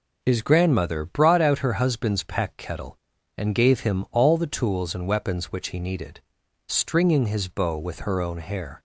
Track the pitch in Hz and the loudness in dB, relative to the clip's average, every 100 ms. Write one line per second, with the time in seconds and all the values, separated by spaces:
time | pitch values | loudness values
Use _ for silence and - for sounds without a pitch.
0 | _ _ - 120 - 156 175 113 85 80 | _ _ 0 0 4 4 6 4 2 -2
1 | 87 - 156 175 151 139 127 101 127 117 | -4 2 4 4 2 2 0 0 -2 0
2 | 110 101 - - 98 - - 78 - - | -2 -2 -2 -4 -4 -6 -10 -8 -10 -14
3 | _ _ _ - 104 104 123 131 113 95 | _ _ _ -6 -2 4 4 4 0 -2
4 | 98 117 135 165 160 - 113 92 87 92 | -2 2 2 2 -2 -2 -2 0 -4 -4
5 | 90 104 104 90 - 92 - 90 90 92 | -2 -2 -2 -4 -4 -8 -6 -6 -4 -6
6 | 73 - _ _ _ _ - - - 165 | -8 -14 _ _ _ _ -6 -4 0 2
7 | 180 151 113 107 92 - 87 78 82 82 | 4 4 2 -2 -4 -2 0 0 -6 -6
8 | - 92 87 85 82 101 78 69 | -2 -2 -2 -6 -6 -6 -6 -10